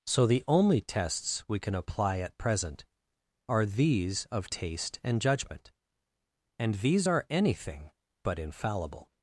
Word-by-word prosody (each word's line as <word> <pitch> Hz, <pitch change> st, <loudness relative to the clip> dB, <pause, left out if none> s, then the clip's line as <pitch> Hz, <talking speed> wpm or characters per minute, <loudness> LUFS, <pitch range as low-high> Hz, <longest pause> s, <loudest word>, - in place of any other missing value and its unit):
So 125 Hz, -, +5 dB
the 120 Hz, +2 st, +4 dB
only 175 Hz, -, +6 dB
tests -, -, -2 dB
we 105 Hz, -2 st, -2 dB
can 100 Hz, 0 st, -4 dB
apply 95 Hz, +1 st, -1 dB
at 90 Hz, -1 st, -7 dB
present 95 Hz, -, -2 dB, 0.6 s
are 110 Hz, -1 st, +3 dB
these 100 Hz, -, +1 dB
of 100 Hz, -6 st, -5 dB
taste 85 Hz, -2 st, -5 dB
and 120 Hz, -2 st, 0 dB
judgment, 135 Hz, 0 st, -1 dB, 0.9 s
and 115 Hz, -2 st, 0 dB
these 175 Hz, -, +3 dB
are 170 Hz, -4 st, +2 dB
anything 150 Hz, -, -1 dB, 0.3 s
but -, -, -2 dB
infallible. 80 Hz, 0 st, -6 dB
105 Hz, 135 wpm, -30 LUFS, 90-130 Hz, 0.9 s, only